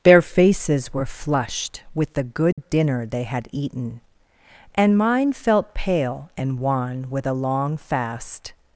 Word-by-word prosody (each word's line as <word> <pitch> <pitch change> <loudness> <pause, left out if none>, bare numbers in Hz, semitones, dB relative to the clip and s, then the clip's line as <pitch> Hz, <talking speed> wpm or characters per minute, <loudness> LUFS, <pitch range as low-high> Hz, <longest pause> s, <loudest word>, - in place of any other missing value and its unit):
Their 180 -1 +11
faces 180 -8 +3
were 135 0 -2
flushed 140 -2 -3
with 155 -1 -2
the 140 - -1
good 150 +4 -1
dinner 145 -7 +1
they 120 +2 -5
had 125 -1 -5
eaten; 125 -4 -6 0.7
and 205 +1 +5
mine 245 +6 +3
felt 215 -5 +1
pale 155 -4 -2
and 130 -1 -3
wan 130 -1 -2
with 135 0 -3
a 135 - 0
long 135 +3 -1
fast. 115 -5 -5
140 Hz, 145 wpm, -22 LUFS, 130-175 Hz, 0.7 s, Their